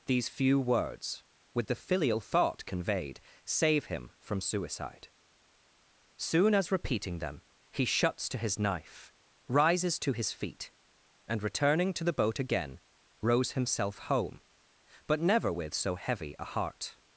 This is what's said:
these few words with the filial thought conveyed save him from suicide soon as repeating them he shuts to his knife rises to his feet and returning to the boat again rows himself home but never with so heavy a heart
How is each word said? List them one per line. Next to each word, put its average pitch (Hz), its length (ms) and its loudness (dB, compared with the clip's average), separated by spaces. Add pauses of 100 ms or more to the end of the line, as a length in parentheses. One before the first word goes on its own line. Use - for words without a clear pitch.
these 127 240 2
few 135 300 2
words 107 640 0 (300)
with 117 140 0
the 120 80 0
filial 139 440 2
thought - 480 0
conveyed 90 540 -2 (240)
save 156 420 2
him 65 340 -4
from 98 200 -4
suicide - 680 -6 (1080)
soon 202 380 4
as 196 180 2
repeating 101 460 -2
them 76 240 -6 (300)
he 131 140 2
shuts - 440 0
to 127 80 -4
his 104 200 -2
knife 98 540 -4 (360)
rises 165 520 2
to 139 120 0
his 113 200 -2
feet - 400 -8 (560)
and 110 140 -2
returning 156 520 2
to - 100 -4
the 160 80 2
boat 113 280 0
again 87 400 -2 (420)
rows 120 300 4
himself 107 460 -2
home 110 420 -2 (680)
but 151 120 4
never 170 320 2
with 82 240 -4
so 92 220 -2
heavy 87 440 -4
a - 40 -8
heart - 540 -6 (180)